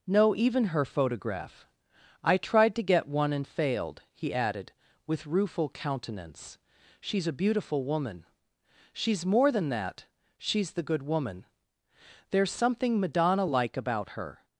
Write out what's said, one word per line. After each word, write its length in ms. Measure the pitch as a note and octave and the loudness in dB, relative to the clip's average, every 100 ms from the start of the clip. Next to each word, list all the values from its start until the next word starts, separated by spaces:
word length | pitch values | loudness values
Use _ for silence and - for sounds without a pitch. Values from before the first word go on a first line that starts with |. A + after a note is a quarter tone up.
| - | 4
"No 280 | G3+ A3 | 6 6
even 300 | G3 A#3+ B3 | 4 2 2
her 180 | G#3+ D#3 | 2 0
photograph. 840 | C3+ - C3 A#2 A2+ F#2+ - - - _ _ _ - _ | 0 0 0 0 -4 -4 -8 -16 -20 _ _ _ -20 _
I 140 | D3 F#3 | 2 2
tried 380 | - A3 A3 | 4 4 4
to 80 | A3 | 2
get 240 | F#3 F3 - | 2 2 4
one 240 | C#3+ D3 | 0 0
and 160 | C#3+ C#3 | 0 -4
failed," 540 | - D3 A2+ E2 D2 _ | -2 0 0 -4 -8 _
he 200 | _ D3+ | _ -4
added, 380 | B2 A2+ G2+ - _ _ _ | -2 -2 -4 -10 _ _ _
with 220 | - D#3 D3 | -6 -6 0
rueful 420 | F3 G3+ - D3+ | 0 0 -2 -4
countenance. 880 | - D3+ C3+ - G#2 E2 D2+ - - _ _ _ _ | -4 -4 -4 -6 -10 -10 -14 -20 -20 _ _ _ _
"She's 280 | - G3+ E3 | -4 -2 -2
a 60 | |
beautiful 500 | C3+ G3 G#3+ - D3 | 0 0 0 -2 -4
woman 420 | C3 D3+ B2+ F2 - _ _ _ _ _ _ | -2 -2 -2 -8 -18 _ _ _ _ _ _
she's 320 | - - G3 | -6 -2 -2
more 260 | F3 G#3+ C#4+ | 2 4 4
than 200 | A#3 D3+ | 2 -2
that 360 | A#2 F#2 - - _ _ _ | -2 -4 -8 -20 _ _ _
she's 340 | - G#3+ F#3+ | -4 -2 -2
the 120 | - | -4
good 180 | D#3 D#3 | -2 -4
woman. 440 | C#3 D#3+ B2 F2+ - _ _ _ _ _ - - _ | -2 -2 -2 -8 -16 _ _ _ _ _ -20 -20 _
There's 220 | G3 G3 | 0 0
something 480 | - A#3+ A#3+ B3 A3 | 0 0 2 0 2
Madonna 460 | F#3 E3+ E3+ F#3+ | 0 2 2 2
like 320 | F#3 C3 A#2+ - | 2 0 0 -2
about 340 | A#2 A2 G2+ | -4 -4 -6
her." 320 | - E2 - _ | -8 -10 -10 _